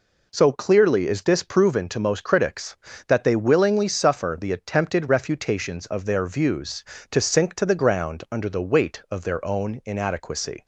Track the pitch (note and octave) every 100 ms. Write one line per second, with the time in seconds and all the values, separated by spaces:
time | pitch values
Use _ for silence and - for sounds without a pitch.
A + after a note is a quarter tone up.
0 | _ _ _ - D3 C3+ - G3 G3+ G#2+
1 | E2+ G2+ - F3 - F#3 G3 A#2+ F#2 A2+
2 | G#2 G2+ - F#3 D#2 - - - - -
3 | - B2 B2+ A2+ A2 D#3+ G3+ G#3 G3+ -
4 | D#3 C#3+ F2+ E2+ G2 F2+ - D3+ E3 F3
5 | D3 C3 - D3+ - G2+ - F2 - G#2
6 | G2 G2+ F#2 B2 D3+ D#2+ D2 - - -
7 | - - - - E3+ - G3 F3+ B2+ G2
8 | D#2+ D#2+ - A2+ G2+ F2+ F#2 C#3+ F#2 -
9 | _ G2 F2+ F2 - G2+ G#2 A2+ - G2+
10 | G2+ F2 - - - G1+